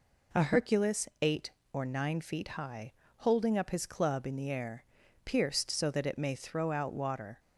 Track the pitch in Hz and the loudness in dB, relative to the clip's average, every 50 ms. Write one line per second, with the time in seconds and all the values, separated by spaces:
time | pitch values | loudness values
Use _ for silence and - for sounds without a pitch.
0 | _ _ _ _ _ _ - 180 160 143 - 240 - - 226 202 202 208 208 - | _ _ _ _ _ _ 2 2 4 6 4 4 4 4 2 4 4 2 0 -2
1 | - - _ _ 156 156 151 - - - _ _ _ _ - 139 131 127 127 135 | -6 -8 _ _ 2 2 2 0 -4 -12 _ _ _ _ -6 -4 -4 -2 -2 -2
2 | 139 151 160 165 156 - 165 156 - - - - 151 131 120 110 110 127 _ _ | 0 0 0 -2 -2 -4 -6 -6 -6 -6 -8 -8 -8 -8 -8 -10 -10 -12 _ _
3 | _ _ _ _ - 233 226 233 208 226 220 202 180 - - 170 - - - - | _ _ _ _ 4 4 4 6 4 4 2 2 0 0 -2 -4 -4 -6 -2 0
4 | 175 151 135 135 127 135 135 135 139 139 139 131 120 117 113 117 _ _ _ _ | 2 2 2 0 -4 -4 -4 -4 -4 -4 -4 -4 -4 -6 -8 -12 _ _ _ _
5 | _ _ _ _ _ - - 254 180 135 - - - - - - 165 151 139 147 | _ _ _ _ _ 0 2 2 2 4 2 -2 -2 -2 -2 0 0 2 2 2
6 | 139 143 - - 147 139 135 - - - - 160 160 160 151 147 147 135 - 143 | 0 0 -2 -2 -2 -2 -2 -4 -8 -6 -2 -2 0 0 0 0 -2 -2 -4 -2
7 | 139 135 135 131 110 101 117 - _ _ _ | -2 -2 -2 -4 -8 -12 -14 -16 _ _ _